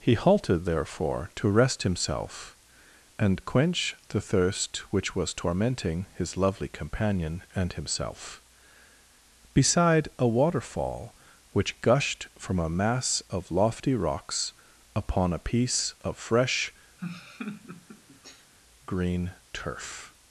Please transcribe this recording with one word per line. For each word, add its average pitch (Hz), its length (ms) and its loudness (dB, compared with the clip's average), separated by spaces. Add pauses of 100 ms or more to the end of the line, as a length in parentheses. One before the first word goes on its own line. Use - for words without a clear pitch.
He 123 140 6
halted, 107 500 4
therefore, 76 680 -2
to - 120 0
rest 113 360 4
himself - 720 -4 (640)
and 95 260 2
quench 165 500 0 (120)
the 107 140 -2
thirst - 560 0 (140)
which - 240 0
was 85 200 -2
tormenting 92 800 -2
his - 200 -4
lovely 95 320 0
companion 87 760 -4 (100)
and 90 200 -2
himself, - 680 -8 (1120)
beside 160 640 4
a 127 100 2
waterfall 117 880 0 (360)
which - 300 0
gushed - 540 2
from - 220 -4
a 82 120 0
mass 107 600 0
of 90 220 -6
lofty 110 420 2
rocks 80 600 -2 (420)
upon 90 380 0
a 80 120 -4
piece - 540 0
of - 160 -6
fresh, - 580 0 (2250)
green 90 460 0 (200)
turf. - 640 -10 (160)